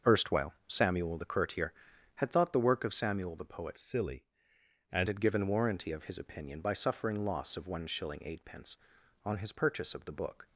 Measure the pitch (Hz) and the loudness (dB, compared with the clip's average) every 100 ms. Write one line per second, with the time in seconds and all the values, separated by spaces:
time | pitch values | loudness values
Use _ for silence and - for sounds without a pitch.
0 | 123 107 - 80 71 - - - 101 90 | 8 6 6 2 0 -8 -8 2 2 4
1 | 85 82 80 101 85 - 78 - - - | 0 -4 -2 0 0 0 -4 -6 -20 -20
2 | _ - 139 170 175 131 120 127 110 - | _ -4 2 4 4 4 4 4 0 0
3 | 110 101 90 80 76 - 82 - - - | 0 0 -4 -8 -10 -8 -6 -2 0 0
4 | 80 69 _ _ _ _ _ _ _ 92 | -2 -6 _ _ _ _ _ _ _ 0
5 | 95 98 107 101 98 104 117 92 - 78 | 0 2 2 4 2 2 2 0 -4 -6
6 | - - - - 71 76 104 101 131 - | -6 -10 -10 -10 -10 -4 -2 0 0 0
7 | 113 104 104 82 - - 92 85 82 - | -2 0 0 -2 -2 -6 -4 -6 -4 -6
8 | 80 76 - 80 - 85 - - _ _ | -6 -6 -8 -10 -12 -14 -14 -14 _ _
9 | _ _ 101 104 107 - 156 - - - | _ _ -4 -4 -4 0 0 0 -6 -6
10 | - 73 87 - - | -10 -6 -6 -8 -20